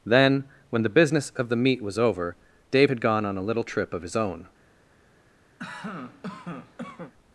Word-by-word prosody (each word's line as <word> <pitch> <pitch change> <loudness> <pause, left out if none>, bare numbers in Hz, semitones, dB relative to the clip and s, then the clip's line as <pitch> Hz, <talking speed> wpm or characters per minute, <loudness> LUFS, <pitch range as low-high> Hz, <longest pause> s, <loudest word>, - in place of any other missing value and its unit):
Then, 135 +4 +5 0.3
when 115 -2 0
the 110 - 0
business 155 +1 +3
of 130 -2 -4
the 120 - 0
meet 130 +1 +2
was 100 +1 -6
over 90 -7 0 0.3
Dave 135 +1 +5
had 130 -4 -3
gone 110 -3 +1
on 100 -1 -4
a 95 - -7
little 115 +3 -2
trip - - -5
of - - -6
his - - -11
own. - - -4
120 Hz, 155 wpm, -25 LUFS, 110-135 Hz, 0.3 s, Then